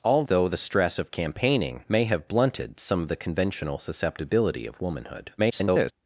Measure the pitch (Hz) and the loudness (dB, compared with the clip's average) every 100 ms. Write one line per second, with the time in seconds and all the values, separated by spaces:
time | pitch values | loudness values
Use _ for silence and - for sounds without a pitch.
0 | 113 143 147 90 90 87 - 101 87 - | 2 2 4 2 4 0 0 2 2 0
1 | 82 - 80 - 127 139 71 62 - 110 | -4 -4 -4 0 2 2 0 -6 0 0
2 | 113 92 - 110 131 - 60 - - 92 | 2 0 0 2 2 0 -8 -4 0 0
3 | 80 78 - 82 95 - 76 71 - 80 | 0 -4 -2 -2 -2 -2 -6 -6 -6 -2
4 | 82 - 73 110 104 64 57 - 90 73 | -2 -4 0 2 2 -2 -10 -8 -6 -6
5 | 57 - - - 107 - 101 92 67 _ | -10 -14 -16 0 0 2 2 2 2 _